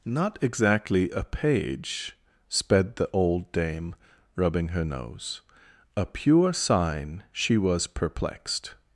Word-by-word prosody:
"Not 165 - -2
exactly 105 -7 +3
a - - -3
page," 65 0 -2 0.3
sped 100 +2 +3
the - - -1
old 90 -2 +1
dame, 85 0 -3 0.4
rubbing 85 -2 +1
her 85 -2 -2
nose, 65 -5 -7 0.5
a - - 0
pure 170 +5 +5
sign 85 - 0
she 115 - +2
was 90 -4 +2
perplexed. - - -4
90 Hz, 115 wpm, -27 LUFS, 85-110 Hz, 0.5 s, pure